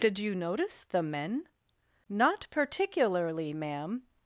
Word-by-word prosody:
"Did 220 -4 +5
you 210 0 -1
notice 185 - -2
the 180 -2 +1
men?" 155 - -2 0.7
"Not 250 - +4
particularly, 230 - +1
ma'am. 155 - -4
200 Hz, 115 wpm, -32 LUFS, -, 0.7 s, Did